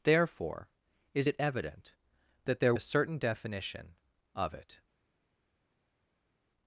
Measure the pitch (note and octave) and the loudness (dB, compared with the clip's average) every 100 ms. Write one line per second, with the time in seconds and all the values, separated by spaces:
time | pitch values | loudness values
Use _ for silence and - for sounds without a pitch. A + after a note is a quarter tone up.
0 | - D#3+ E3+ - D#2+ - - _ _ _ | 6 4 4 -2 -6 -6 -12 _ _ _
1 | _ C#3+ C#3 - D3 B2 D2+ - - _ | _ 0 0 0 -2 -2 -8 -12 -20 _
2 | _ _ _ _ - B2 B2+ B2 - D3 | _ _ _ _ -4 2 4 2 2 0
3 | D3 D#3+ A#2+ A2 A2+ G2+ - - E2+ - | 0 -2 -2 -2 -6 -6 -8 -10 -14 -20
4 | _ _ _ - E2+ C#2+ - - _ _ | _ _ _ -4 -4 -4 -16 -20 _ _
5 | _ _ _ _ _ _ _ _ _ _ | _ _ _ _ _ _ _ _ _ _
6 | _ _ _ _ _ _ | _ _ _ _ _ _